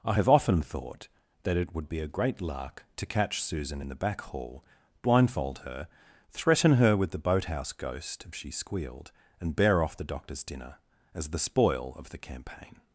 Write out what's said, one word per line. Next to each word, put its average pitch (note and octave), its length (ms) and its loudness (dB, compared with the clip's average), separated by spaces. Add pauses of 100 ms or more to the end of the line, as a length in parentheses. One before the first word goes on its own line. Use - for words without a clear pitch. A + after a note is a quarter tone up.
I A2+ 100 0
have G2+ 180 4
often G#2+ 320 6
thought - 460 -10 (360)
that F2+ 140 0
it F2 160 -2
would D#2 140 -6
be E2 120 -6
a D#2 80 -6
great G#2 320 -2
lark C2+ 460 -8 (100)
to G#2 100 -8
catch - 360 -2
Susan C#2+ 400 -6
in C2+ 80 -8
the C2+ 80 -8
back G2 260 -4
hall, B1+ 420 -12 (380)
blindfold A#2+ 580 2
her, C2 280 -10 (420)
threaten D#3+ 440 4
her A#2 220 8
with F#2+ 160 0
the E2 60 -6
boathouse E2+ 540 0
ghost - 560 -10
if E2 80 -16
she - 180 -12
squealed, C#2 600 -8 (280)
and E2 160 -2
bear G2 260 6
off D#2 140 0
the D#2+ 80 -8
doctor's C2+ 400 -8
dinner B1+ 320 -12 (380)
as D2+ 160 -8
the E2 80 -4
spoil C2 580 2
of - 140 -16
the - 80 -14
campaign." - 640 -16 (120)